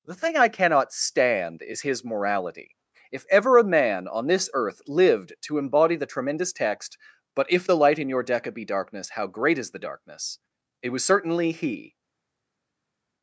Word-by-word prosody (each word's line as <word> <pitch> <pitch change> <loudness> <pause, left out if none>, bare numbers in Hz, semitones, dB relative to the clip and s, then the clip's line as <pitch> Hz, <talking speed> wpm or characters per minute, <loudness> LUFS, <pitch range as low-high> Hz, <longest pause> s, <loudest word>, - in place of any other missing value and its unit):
The 170 - -15
thing 325 - -3
I 245 -5 +6
cannot 175 - +2
stand 85 -9 0
is - - -9
his 135 -4 -3
morality. 100 -4 -5 0.4
If 135 -1 -12
ever 240 +6 +7
a - - +6
man 160 - +1
on 115 - -5
this 185 +2 +1
earth - - -3
lived 430 +3 +3
to 150 - -4
embody 150 +4 +3
the 140 -4 -6
tremendous 175 +5 -4
text,' 415 - -5 0.4
But 135 - 0
if 180 +1 +1
the 180 - +4
light 145 0 +5
in 145 -3 -4
your 130 -1 -2
deca 120 -1 -3
be 115 - -11
darkness, 95 -1 -6
how - - -5
great - - 0
is - - -8
the - - -13
darkness!' - - -10 0.4
it 125 - -5
was 130 0 -3
certainly 170 -3 +2
he. 300 - -8
160 Hz, 175 wpm, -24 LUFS, 130-195 Hz, 0.4 s, ever